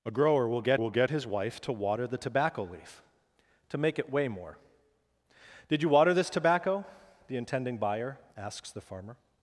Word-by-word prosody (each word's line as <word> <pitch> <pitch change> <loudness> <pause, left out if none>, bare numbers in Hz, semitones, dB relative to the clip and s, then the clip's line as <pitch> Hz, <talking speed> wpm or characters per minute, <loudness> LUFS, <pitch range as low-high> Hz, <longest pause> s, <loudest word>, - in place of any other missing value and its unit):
A 115 - -6
grower 140 0 +4
will 120 +1 -1
get 130 +2 +3
will 115 -3 -1
get 125 +5 +3
his 150 -6 -2
wife 105 +2 -4
to 135 - -3
water 105 +2 -2
the 125 +1 -6
tobacco - - -1
leaf, - - -15 0.7
to - - -6
make 155 +1 0
it 140 - -4
weigh 140 -1 +1
more. 90 -5 -12 1.1
'Did 155 +1 +1
you 170 - +3
water 155 +5 +7
this 185 0 +2
tobacco?' 180 +2 +2 0.4
the 130 - -6
intending 125 -1 -4
buyer 110 +6 -3 0.2
asks - - -10
the - - -13
farmer. 100 +6 -15
130 Hz, 185 wpm, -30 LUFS, 115-155 Hz, 1.1 s, water